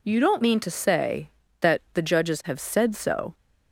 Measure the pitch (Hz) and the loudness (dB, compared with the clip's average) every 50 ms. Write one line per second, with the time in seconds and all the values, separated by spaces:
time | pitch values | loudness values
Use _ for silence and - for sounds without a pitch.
0 | _ 208 214 233 269 370 - - 233 233 226 214 - 175 - - - 202 180 151 | _ 0 0 2 4 2 2 2 2 2 2 2 -2 -4 -8 -2 0 0 2 2
1 | 135 - - 151 156 - _ _ _ _ _ _ - 170 156 - _ _ _ 180 | 0 -2 -4 -6 -8 -14 _ _ _ _ _ _ 2 2 2 2 _ _ _ -4
2 | 165 156 175 165 165 165 156 - - 170 131 143 - - - 202 233 233 208 - | 0 2 2 2 2 0 -4 -6 -4 -8 -8 -8 -8 -2 0 0 0 0 -2 -4
3 | - - - - - - - _ _ _ _ _ _ _ | -4 -4 -4 -4 -6 -10 -12 _ _ _ _ _ _ _